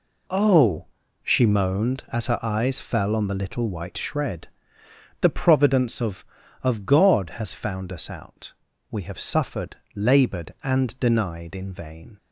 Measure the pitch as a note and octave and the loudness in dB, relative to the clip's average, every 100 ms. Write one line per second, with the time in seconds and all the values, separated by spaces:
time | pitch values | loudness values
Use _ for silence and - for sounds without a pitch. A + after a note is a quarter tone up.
0 | _ _ _ F#3+ G#3+ F3 A#2 D#2+ - _ | _ _ _ 0 6 6 6 2 -10 _
1 | _ _ - - A2+ G#2 F#2+ F#2+ A#2 C3 | _ _ -4 2 4 4 2 0 -2 -4
2 | - A#2 - A#2+ A2+ G#2+ B2+ C3 - A2+ | -4 -2 0 -2 -2 0 -2 -4 -2 -2
3 | G2+ A2 G2+ G2 F#2+ - A#2 E2+ F2 - | 0 0 -2 -2 -4 -4 -4 -4 -6 -6
4 | - D3 C#3 E2+ - _ _ _ - - | -6 -4 -4 -6 -12 _ _ _ -20 -20
5 | _ _ F3 - - D3 C#3 C3 B2 - | _ _ 0 2 4 4 4 2 0 -2
6 | A2+ F#2+ - _ - _ C3 A2+ F#2+ C#3+ | -4 -6 -18 _ -20 _ -2 -2 2 4
7 | F#3+ A#2+ F2 - G#2+ - G#2+ F#2+ F#2 F2+ | 6 4 0 -4 -6 -4 -4 -4 -6 -6
8 | - E2+ A1+ _ - _ _ _ _ G#2+ | -6 -6 -12 _ -20 _ _ _ _ -8
9 | F2 F#2+ - D#3 C#3+ A2 F2 - _ G2+ | -6 -6 -2 -2 -2 -6 -8 -10 _ -4
10 | G#2+ C#3+ B2+ F2+ D#2+ - C#3 C3 C3 - | 2 4 4 -2 -8 -10 -2 0 -2 -2
11 | A#2+ A2+ F#2+ E2 E2+ F#2+ F#2+ F2+ D#2 E2 | 0 2 -2 -6 -10 -8 -8 -8 -12 -14
12 | D#2+ G2+ _ | -18 -20 _